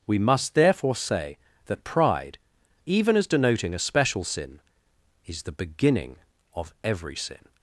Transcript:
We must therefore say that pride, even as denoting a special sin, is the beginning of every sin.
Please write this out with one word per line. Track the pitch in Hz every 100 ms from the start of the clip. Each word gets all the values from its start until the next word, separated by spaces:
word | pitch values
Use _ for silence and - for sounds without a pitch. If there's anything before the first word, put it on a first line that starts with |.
| -
We | 104
must | 104 135 -
therefore | 156 170 185 135
say | 123 - 92 73 73 _ _ -
that | 104
pride, | - 165 151 78 67 - _ _ _ _
even | - 196 214
as | 220 190
denoting | 151 123 113 87
a | 87
special | - 147 135 98
sin, | 87 - 67 69 _ _ _ _ _ _ -
is | 80
the | -
beginning | 73 87 78 143 117 64 65 _ _ _
of | - 80 _
every | 110 98 80 69
sin. | - 67 _ _